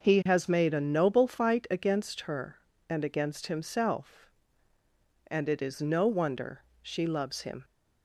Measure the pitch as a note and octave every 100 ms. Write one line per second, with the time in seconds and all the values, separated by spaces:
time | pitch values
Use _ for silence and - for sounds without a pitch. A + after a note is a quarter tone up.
0 | G#3+ G3 F#3 F3+ F3 F3 E3 D3+ D3 D3+
1 | F#3+ B3 B3+ - A3+ A#3 - F3+ G3 G3+
2 | - - - C#3+ - - _ _ - D#3+
3 | D3 D3 D3 D3 - D#3+ D#3+ A#3 A3+ C#3
4 | - - _ _ _ _ _ _ _ _
5 | _ _ - D#3 D3 D3 C3+ C3+ D3+ D#3+
6 | G#3+ F#3+ D#3 B2 - - _ _ - -
7 | E3 D#3 C3+ - - - - _ _ _